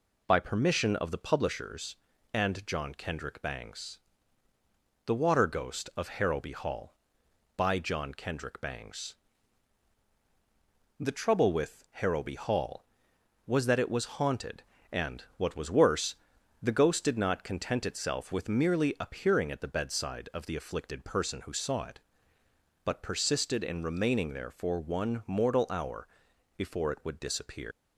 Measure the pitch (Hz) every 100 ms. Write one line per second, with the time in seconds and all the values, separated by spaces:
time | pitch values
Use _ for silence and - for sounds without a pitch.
0 | _ _ - 92 - 101 160 - 110 104
1 | 85 90 - 147 95 - - - - -
2 | _ _ _ 113 98 95 - 82 71 -
3 | - 80 76 - 78 67 57 - - -
4 | _ _ _ _ _ _ _ _ _ _
5 | - 117 165 156 92 80 64 - - -
6 | 87 - 95 73 80 - 80 60 53 _
7 | _ _ _ _ _ - 92 95 87 80
8 | 71 69 - 76 69 - 71 60 53 -
9 | - - _ _ _ _ _ _ _ _
10 | _ _ _ _ _ _ _ _ _ _
11 | 135 - - 208 113 80 76 - _ -
12 | 98 78 73 69 - 101 65 - _ _
13 | _ _ _ _ - 131 120 123 - 120
14 | - - 143 131 - - _ _ _ -
15 | 73 62 - - 87 76 78 113 131 -
16 | - - _ _ _ _ 120 110 156 170
17 | 147 117 95 90 - 92 - 123 98 -
18 | - 64 - 92 - 110 165 175 147 -
19 | - - 190 180 78 71 71 78 71 -
20 | 69 62 64 85 76 76 - 85 - 69
21 | - 98 - 67 - - - 127 - -
22 | _ _ _ _ _ _ _ _ - -
23 | - 90 - 143 - 120 - 85 82 87
24 | 113 123 78 67 62 - 87 87 78 87
25 | 110 117 110 98 120 123 117 90 69 55
26 | - _ _ _ _ - 92 90 78 71
27 | 80 73 - - - - 58 - _